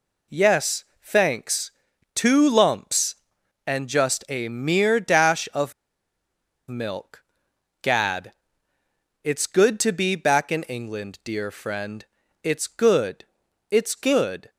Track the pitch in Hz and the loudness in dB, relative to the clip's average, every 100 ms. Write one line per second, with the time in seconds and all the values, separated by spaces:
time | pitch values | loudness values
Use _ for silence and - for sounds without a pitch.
0 | _ _ _ 147 202 170 - - _ _ | _ _ _ 2 2 2 -2 -8 _ _
1 | - 208 180 113 - - - _ _ _ | 0 2 2 -2 -6 -6 -6 _ _ _
2 | _ - 233 277 294 220 185 107 - - | _ -2 2 4 4 6 4 2 -4 -4
3 | - - _ _ _ _ - 135 135 143 | -4 -8 _ _ _ _ -6 -4 0 0
4 | 131 - - 131 117 117 139 180 208 226 | 2 -2 -6 -8 -6 -6 0 2 2 0
5 | 190 160 160 170 - 143 143 - _ _ | 2 4 4 0 -4 -4 -4 -8 _ _
6 | _ _ _ _ _ _ - 120 110 95 | _ _ _ _ _ _ -14 -8 -8 -8
7 | - - _ _ _ _ _ _ 135 120 | -12 -20 _ _ _ _ _ _ 0 2
8 | 104 92 90 _ _ _ _ _ _ _ | 0 -4 -10 _ _ _ _ _ _ _
9 | _ _ 151 143 - 180 214 220 226 170 | _ _ -6 -4 -2 2 2 2 -4 -2
10 | 185 185 147 143 - 160 - 123 113 107 | -4 0 2 2 2 -6 -6 -10 -8 -8
11 | 101 92 - 107 104 - 110 101 104 107 | -10 -12 -8 -6 -6 -8 -8 -8 -8 -12
12 | - _ _ _ 165 151 - - 226 170 | -16 _ _ _ -6 -4 -6 0 2 4
13 | 101 - - _ _ _ _ 214 220 - | 0 -8 -20 _ _ _ _ -2 0 -4
14 | 262 269 113 92 - | 0 0 0 -6 -16